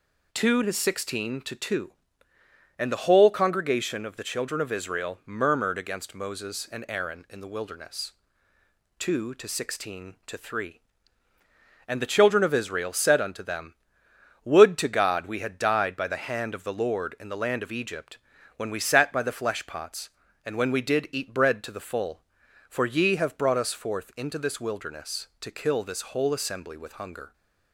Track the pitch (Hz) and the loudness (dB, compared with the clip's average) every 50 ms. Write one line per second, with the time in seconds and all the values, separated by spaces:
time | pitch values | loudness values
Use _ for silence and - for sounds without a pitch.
0 | _ _ _ _ _ _ _ - - 226 240 247 233 - 196 - - - 190 - | _ _ _ _ _ _ _ 2 4 4 4 4 2 0 -2 0 0 0 -2 -2
1 | - - - 113 107 113 127 135 - - 127 - - - 208 147 95 - _ _ | -6 -4 -4 -4 -4 -4 -6 -6 -8 -10 -10 -10 -4 -4 -2 -4 -4 -8 _ _
2 | _ _ _ _ _ _ _ _ _ _ _ _ _ _ _ - 120 127 120 - | _ _ _ _ _ _ _ _ _ _ _ _ _ _ _ -6 -2 -2 -2 -2
3 | - 175 180 190 202 214 208 - 190 190 180 190 170 143 131 123 113 - - 107 | 4 6 8 10 10 8 8 4 0 2 0 -2 -2 0 0 0 0 -4 -6 -6
4 | 107 107 98 - 101 - - 123 127 131 151 156 156 123 113 98 90 92 90 87 | -8 -8 -10 -10 -10 -6 -4 -4 -4 -2 -2 -4 -2 -2 -2 -4 -4 -4 -4 -4
5 | 87 87 92 _ _ 98 101 107 127 143 151 135 107 95 92 95 92 - 95 95 | -4 -4 -6 _ _ -12 -2 0 2 2 2 2 0 -2 -2 -4 -6 -6 -8 -8
6 | - - - 95 98 98 101 95 101 101 101 - - - - 113 117 - 107 98 | -8 -14 -10 -8 -8 -6 -6 -8 -8 -8 -8 -8 -10 -10 -10 -12 -10 -8 -6 -6
7 | 92 85 82 87 87 _ - 98 98 98 104 107 110 92 90 85 80 - - - | -6 -6 -8 -12 -16 _ -16 -14 -12 -8 -6 -8 -6 -8 -10 -14 -14 -12 -10 -10
8 | - - _ _ _ _ _ _ _ _ _ _ _ _ _ _ _ _ _ _ | -10 -10 _ _ _ _ _ _ _ _ _ _ _ _ _ _ _ _ _ _
9 | - 185 175 127 110 117 131 - - 107 - - 123 - - - - 110 98 92 | -2 0 0 0 -2 -6 -10 -10 -10 -8 -6 -6 -6 -8 -8 -10 -10 -12 -12 -12
10 | 92 95 95 _ _ - - - - - 120 113 101 85 - _ _ _ _ _ | -14 -16 -18 _ _ -14 -14 -14 -12 -6 -6 -6 -6 -6 -12 _ _ _ _ _
11 | _ _ _ _ _ _ _ _ _ _ _ _ _ _ _ _ _ - 127 123 | _ _ _ _ _ _ _ _ _ _ _ _ _ _ _ _ _ -6 -4 -4
12 | 123 - - - 208 208 196 208 190 165 147 123 107 95 95 90 87 90 90 - | -2 2 8 8 8 8 8 6 4 4 4 2 0 0 -2 -2 -2 -2 -2 2
13 | - 156 147 143 107 98 92 - 98 - 87 82 80 80 _ _ _ _ _ _ | 4 6 6 6 4 -4 -6 -10 -8 -6 -6 -6 -8 -14 _ _ _ _ _ _
14 | _ _ _ _ _ _ _ _ _ 120 143 185 214 202 175 - - 127 110 110 | _ _ _ _ _ _ _ _ _ 6 12 12 12 12 10 -2 -4 0 2 2
15 | 101 92 90 87 87 95 110 98 113 110 92 90 117 107 110 110 101 92 92 - | 4 4 2 0 -2 -4 -8 -6 -6 -8 -6 0 2 2 4 4 2 0 0 -4
16 | 95 90 92 90 - - 123 117 117 110 107 95 90 104 98 101 113 123 113 98 | -4 -4 -4 -6 -6 -6 -4 -4 -4 -4 -6 -6 -6 -8 -4 -2 -2 0 0 -2
17 | 90 82 - _ 104 101 101 101 110 120 123 120 104 92 113 120 120 - 87 78 | -4 -6 -8 _ -10 -10 -4 -2 -2 -2 -2 -2 -4 -6 -8 -8 -8 -8 -10 -12
18 | - _ - _ _ _ _ - - - _ - 110 110 107 110 - - - 139 | -12 _ -20 _ _ _ _ -20 -20 -20 _ -8 -6 -4 -4 -4 0 4 6 4
19 | 143 143 - 131 120 120 117 - 127 117 107 - - - - 82 80 87 - - | 4 4 0 -2 -2 -2 -4 0 -2 -2 -2 -2 -10 -10 -10 -10 -10 -10 -12 -14
20 | - - _ _ _ _ _ _ _ 113 107 110 123 131 127 131 120 139 143 151 | -14 -14 _ _ _ _ _ _ _ -6 -2 0 0 2 2 0 2 2 0 0
21 | 147 - - 135 135 - 113 127 131 135 123 104 - - 101 101 - - - 117 | 0 -2 -8 -8 -8 -4 2 4 4 4 4 2 -4 -12 -12 -12 -8 -4 -4 -2
22 | 101 85 80 _ _ _ _ _ _ _ _ - - _ - - 123 120 120 151 | -2 -4 -6 _ _ _ _ _ _ _ _ -20 -20 _ 0 0 0 2 2 2
23 | 180 196 196 165 170 143 - - 143 135 127 123 117 - - - - 117 104 95 | 4 4 4 2 0 -2 -2 0 2 2 2 2 0 -2 -4 -6 -4 -4 -4 -4
24 | - - - - 127 147 143 156 143 143 - - 120 110 107 101 - 78 76 76 | -6 -8 -12 -8 -8 -6 -6 -4 -4 -6 -6 -4 -4 -4 -4 -4 -8 -12 -12 -12
25 | 76 - - - - _ _ _ - 113 - - - 151 143 120 98 95 92 - | -12 -10 -10 -10 -10 _ _ _ -16 -14 -14 -4 -2 0 0 0 -2 -4 -8 -10
26 | - - - 127 135 143 147 - - - 98 92 85 82 78 78 80 78 - - | -10 -8 -4 -2 0 0 0 -2 -4 -6 -6 -8 -10 -12 -14 -12 -14 -14 -12 -12
27 | 101 92 85 82 71 - _ _ _ _ _ _ _ _ | -12 -12 -12 -14 -16 -18 _ _ _ _ _ _ _ _